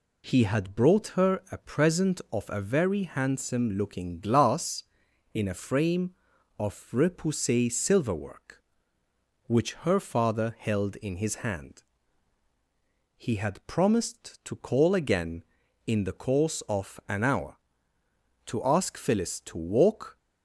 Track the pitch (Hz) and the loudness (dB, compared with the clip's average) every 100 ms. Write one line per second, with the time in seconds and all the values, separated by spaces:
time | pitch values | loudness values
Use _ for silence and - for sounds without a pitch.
0 | _ _ - 135 104 110 95 101 131 208 | _ _ 0 2 2 0 -4 4 6 6
1 | - 185 185 190 - - - - 156 165 | 2 0 2 0 -6 -16 -8 2 2 4
2 | 190 180 - 104 - 101 98 139 185 202 | 0 -2 -4 -6 -4 -6 -2 0 2 0
3 | 175 139 135 135 - 123 120 98 101 - | -2 -2 -2 -2 -2 -2 0 0 -2 -4
4 | 90 85 98 135 123 156 - - _ _ | -8 -6 2 4 4 2 -4 -8 _ _
5 | _ _ _ 110 98 90 - 135 165 175 | _ _ _ -4 -4 -4 -2 0 2 0
6 | 180 _ _ _ _ - 104 - - 117 | -2 _ _ _ _ -6 -6 -6 -4 2
7 | 170 - 160 - - 120 120 - - 196 | 2 0 -4 -2 0 2 2 -2 2 2
8 | 120 82 69 - - - _ _ _ _ | 2 -4 -6 -16 -20 -20 _ _ _ _
9 | _ _ _ _ - 117 - - 165 190 | _ _ _ _ 0 0 0 -6 0 0
10 | - 120 117 110 113 - - 104 101 - | 0 0 2 0 -4 -4 -2 0 -2 -4
11 | 107 90 107 - 120 85 65 - _ _ | -8 -4 -4 -4 -6 -6 -10 -20 _ _
12 | _ _ _ _ _ _ _ _ _ _ | _ _ _ _ _ _ _ _ _ _
13 | _ _ - 107 104 95 - - 196 226 | _ _ -4 -2 -4 -6 -8 0 4 2
14 | - - - - - 113 - 123 170 196 | 0 -12 -20 -20 -14 -12 -2 4 4 4
15 | 131 95 85 82 - _ _ _ - 110 | 2 0 0 -8 -14 _ _ _ -2 0
16 | 92 - - 135 160 - - 101 - - | 0 -4 -2 0 0 -4 -4 -4 -4 -16
17 | - 101 123 117 71 - _ _ _ _ | -6 0 2 0 -4 -14 _ _ _ _
18 | _ _ _ _ - 113 131 165 - - | _ _ _ _ -8 -4 2 0 0 -6
19 | - 107 85 - - 90 82 110 185 214 | 0 0 -2 -8 -10 -10 -2 4 4 2
20 | - - _ _ | -18 -20 _ _